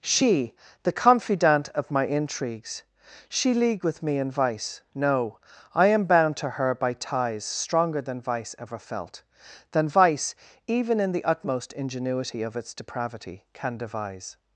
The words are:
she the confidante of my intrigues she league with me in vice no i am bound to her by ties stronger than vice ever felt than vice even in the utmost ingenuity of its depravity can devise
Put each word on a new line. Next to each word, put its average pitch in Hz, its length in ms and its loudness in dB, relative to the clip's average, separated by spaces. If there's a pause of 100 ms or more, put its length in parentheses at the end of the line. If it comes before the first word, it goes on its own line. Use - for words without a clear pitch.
she 165 520 2 (260)
the 180 100 0
confidante 170 840 4
of 139 160 -4
my 135 160 2
intrigues 139 760 -4 (480)
she - 240 0
league 233 300 2
with 160 180 -2
me 147 160 0
in 135 140 -2
vice 127 500 -2 (140)
no 135 420 0 (380)
i 175 120 6
am 214 180 4
bound 160 320 4
to 143 140 -6
her 131 220 0
by 123 200 0
ties 120 520 -4
stronger 165 560 -2
than 127 180 -8
vice 117 380 -6
ever 113 220 -12
felt 92 420 -10 (520)
than 156 140 2
vice 170 460 4 (320)
even 233 340 0
in 190 120 0
the 175 120 -2
utmost 135 500 -2
ingenuity 127 680 -4
of 110 140 -6
its 120 180 -8
depravity 117 680 -10 (100)
can 123 240 -6
devise 107 600 -10 (180)